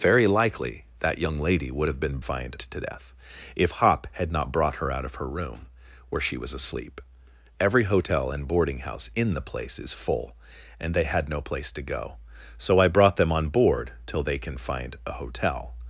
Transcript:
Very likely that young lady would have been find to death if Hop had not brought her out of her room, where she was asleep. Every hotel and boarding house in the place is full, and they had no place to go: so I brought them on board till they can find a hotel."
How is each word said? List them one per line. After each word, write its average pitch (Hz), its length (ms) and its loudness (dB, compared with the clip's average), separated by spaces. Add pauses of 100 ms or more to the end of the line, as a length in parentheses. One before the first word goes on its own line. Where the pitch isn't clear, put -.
Very 110 240 6
likely 101 600 0 (120)
that 78 220 -2
young 78 200 -2
lady 78 300 2
would 71 180 -2
have 69 140 -2
been 71 200 -2
find 64 420 -6
to - 200 -8
death - 320 -10 (440)
if 87 160 2
Hop - 400 4
had 85 180 -4
not 73 220 -2
brought 78 240 0
her 69 160 -4
out 65 120 -4
of 67 120 -10
her 67 120 -6
room, 67 380 -8 (440)
where 73 100 -2
she - 180 -2
was 62 160 -6
asleep. - 460 0 (600)
Every 101 220 6
hotel 90 480 2
and 71 160 -4
boarding 73 340 2
house 65 360 -6
in 113 180 0
the 69 80 -4
place - 380 -6
is - 140 -4
full, 58 420 -4 (420)
and 82 160 -4
they 87 80 2
had 78 260 0
no 73 140 -4
place 67 300 -4
to 67 100 -8
go: 65 360 -8 (380)
so 95 220 4
I 92 80 8
brought 98 300 6
them 82 160 4
on 80 160 0
board 80 460 2 (120)
till 78 160 -2
they 71 160 -2
can 71 200 -8
find 64 360 -6 (140)
a - 60 -8
hotel." - 600 -4 (140)